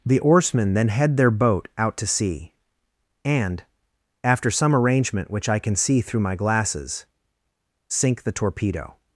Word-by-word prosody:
The 130 +1 +3
oarsmen 145 - +3
then 110 +3 +2
head 140 +6 +1
their 125 -3 +5
boat 110 -4 +1
out 110 0 -2
to 110 - -5
sea, 85 -6 -2 0.7
and, 110 -12 -2 0.6
after 125 0 +2
some 150 +7 +2
arrangement 125 -5 +1
which 105 +2 -4
I 105 0 +1
can 105 -1 -3
see 130 +7 +3
through 115 +1 -3
my 95 -2 -2
glasses, 105 -8 -2 0.8
sink 125 -4 0
the - - -3
torpedo. 100 -3 -4
110 Hz, 150 wpm, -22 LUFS, 100-130 Hz, 0.8 s, their